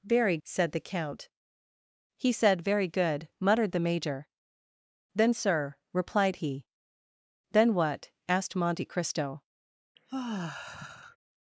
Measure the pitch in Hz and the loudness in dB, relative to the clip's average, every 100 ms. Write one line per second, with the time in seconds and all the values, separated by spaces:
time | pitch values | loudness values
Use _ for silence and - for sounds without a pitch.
0 | 202 240 220 165 - - 170 160 - 185 | 2 2 2 0 -4 -2 -2 -2 -6 -6
1 | 151 139 - _ _ _ _ _ _ _ | -6 -8 -14 _ _ _ _ _ _ _
2 | _ _ 254 233 214 185 170 208 185 190 | _ _ 0 4 4 4 0 0 0 0
3 | 175 147 165 _ 190 226 208 175 170 170 | 0 0 -6 _ 2 4 2 0 0 0
4 | 156 135 - _ _ _ _ _ _ _ | -2 -6 -10 _ _ _ _ _ _ _
5 | _ 202 233 233 208 165 143 - _ 180 | _ 2 2 4 0 0 -2 -8 _ -2
6 | 175 214 196 185 151 135 - _ _ _ | 0 2 0 0 -4 -4 -10 _ _ _
7 | _ _ _ _ _ 214 233 190 156 135 | _ _ _ _ _ 4 4 2 0 -2
8 | - _ - 180 - 185 175 170 - - | -12 _ -2 -2 -2 -2 -2 -2 -4 -4
9 | 165 - 143 139 _ _ _ _ _ _ | -4 -4 -4 -6 _ _ _ _ _ _
10 | _ 262 247 202 170 147 - - - - | _ -8 -4 -6 -6 -10 -14 -16 -16 -18
11 | - _ _ _ | -20 _ _ _